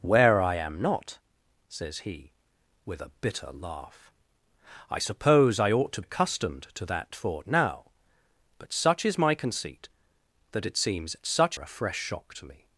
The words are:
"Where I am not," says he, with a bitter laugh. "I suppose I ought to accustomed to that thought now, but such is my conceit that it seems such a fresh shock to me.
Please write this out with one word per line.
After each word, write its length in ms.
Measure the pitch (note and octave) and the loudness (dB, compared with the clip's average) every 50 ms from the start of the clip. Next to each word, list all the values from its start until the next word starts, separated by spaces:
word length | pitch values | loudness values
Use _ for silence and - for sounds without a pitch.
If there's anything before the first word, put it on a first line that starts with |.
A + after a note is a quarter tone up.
"Where 400 | - F2+ G#2 A#2+ B2+ A#2 G#2+ G2 | 2 4 6 8 8 8 8 6
I 140 | F#2 F2+ F2+ | 4 2 0
am 260 | E2+ D#2+ D#2 D2+ E2 | -2 -4 -6 -6 -4
not," 380 | A2 F#3+ G3 - - - - _ _ _ _ _ _ _ _ _ _ _ | -2 -2 -2 -4 -6 -12 -18 _ _ _ _ _ _ _ _ _ _ _
says 300 | - - E2+ D2+ D#2 - | -12 -10 -10 -10 -10 -10
he, 340 | - G#2+ F2 C#2+ C2+ C2+ _ _ _ _ _ _ _ _ _ _ _ | -10 -10 -12 -12 -16 -20 _ _ _ _ _ _ _ _ _ _ _
with 160 | G2+ F2 D2 | -12 -10 -10
a 100 | D2 C2+ _ _ | -10 -14 _ _
bitter 300 | - A2 - - - B1+ | -6 -4 -4 -4 -12 -12
laugh. 600 | C2+ C#2+ E2+ F2 D#2+ D2 - - - - - - _ _ _ _ _ _ _ _ _ _ _ - - - - _ | -12 -10 -10 -10 -10 -10 -12 -14 -20 -20 -20 -20 _ _ _ _ _ _ _ _ _ _ _ -20 -20 -20 -10 _
"I 100 | - - | -6 -4
suppose 600 | - - - _ - D3 D3+ D3 C#3 B2 G#2+ - | -4 -4 -6 _ 6 6 8 8 8 6 4 2
I 120 | G#2 G2+ | 2 4
ought 220 | G#2+ B2 C#3 - - | 4 2 0 -2 -6
to 80 | - | -12
accustomed 680 | G2 _ - - F#3 - - - - F2 C#2+ C2+ - - - | -12 _ 0 0 0 0 0 -4 -4 -4 -4 -8 -16 -16 -12
to 120 | - F#2 | -12 -6
that 280 | E2+ F2+ E2+ - _ - | -6 -6 -6 -6 _ -14
thought 340 | - - G2+ E2 D2+ - | -6 -4 -4 -4 -4 -6
now, 440 | F#2+ C#3+ E3+ D#3 F#2+ C2 - - _ _ _ _ _ _ _ _ _ _ _ _ _ _ _ | 0 2 2 2 2 -2 -8 -16 _ _ _ _ _ _ _ _ _ _ _ _ _ _ _
but 140 | - - | -12 -8
such 320 | - - - D#3+ E3+ - - | -6 2 2 2 2 4 0
is 140 | A3 F#3 - | -2 0 2
my 160 | D#3 D3+ D3+ | 2 2 2
conceit 540 | D3 - B2 - - - - C2+ _ - - _ _ _ _ _ _ _ _ _ _ _ _ | 2 -2 -4 -4 -4 -8 -8 -12 _ -20 -20 _ _ _ _ _ _ _ _ _ _ _ _
that 140 | - A2 - | -6 -4 -4
it 100 | - - | -2 -2
seems 400 | - - A2+ G2+ F2 D#2+ D#2+ - _ - | -2 0 0 -2 -2 -4 -8 -10 _ -6
such 320 | - - - D#3+ F3 - - | -2 2 2 2 2 2 -8
a 80 | - | -12
fresh 300 | - - - A#2 F#2 - | -14 -8 -6 -6 -4 -4
shock 360 | - - - - - _ _ - | -4 -6 -6 -8 -10 _ _ -18
to 100 | - - | -18 -18
me. 220 | C#2+ - - _ _ _ | -18 -20 -20 _ _ _